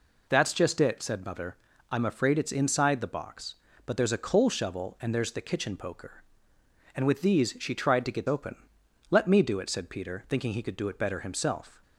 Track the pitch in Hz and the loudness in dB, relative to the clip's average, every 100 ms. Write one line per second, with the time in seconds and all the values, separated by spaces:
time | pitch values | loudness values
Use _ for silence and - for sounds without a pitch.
0 | _ _ _ 135 151 - 170 - 139 - | _ _ _ 4 4 4 2 4 2 2
1 | - 104 95 90 87 - _ _ _ 123 | -6 -6 -6 -8 -8 -10 _ _ _ -2
2 | 113 - 131 151 - 135 139 - 143 139 | -2 2 2 2 0 -2 0 2 2 0
3 | 113 82 - - - - _ - - 117 | -4 -8 -10 -14 -16 -16 _ -18 -6 -2
4 | 120 117 - 196 254 - 101 90 95 - | 0 0 2 4 4 0 -4 -4 -8 -6
5 | 113 113 113 - - - - 92 90 90 | -2 -2 -2 -6 -6 -6 -6 -6 -10 -12
6 | - - _ _ _ _ _ _ _ - | -18 -20 _ _ _ _ _ _ _ -2
7 | 135 143 196 180 120 - - 123 - 127 | 0 2 4 4 2 -2 -8 -2 2 2
8 | 123 117 117 143 - - - _ _ _ | 2 -4 -2 -4 -6 -14 -20 _ _ _
9 | _ 196 214 196 127 95 95 - 87 104 | _ 2 6 4 4 0 -4 -6 -6 -10
10 | 92 92 - 135 120 107 113 95 101 - | -8 -10 -4 -4 -2 -4 -6 -4 -6 -2
11 | 101 92 98 - 151 95 - - _ | -4 -4 -6 -4 -4 -4 -10 -20 _